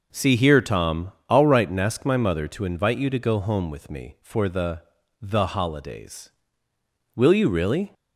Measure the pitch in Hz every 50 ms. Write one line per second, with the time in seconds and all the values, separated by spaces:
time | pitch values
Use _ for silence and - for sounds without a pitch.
0 | _ _ - - - 139 131 107 131 143 147 131 - - 107 90 85 82 80 82
1 | 87 98 _ _ _ - 107 131 147 151 139 120 104 - 92 92 95 110 - -
2 | - 139 131 127 117 98 85 76 76 76 - - 104 90 87 82 98 110 123 117
3 | 139 135 135 127 - 117 110 104 90 104 107 98 90 80 73 69 - - 76 67
4 | 60 - - _ _ - - 113 101 95 87 95 87 85 82 80 _ _ _ _
5 | _ _ _ _ 110 98 110 107 95 85 - 104 90 85 78 73 71 71 55 53
6 | 52 - - - - _ _ _ _ _ _ _ _ _ _ _ _ _ _ _
7 | _ _ _ 110 120 151 190 214 214 139 90 82 85 98 127 175 202 196 _ _
8 | _ _ _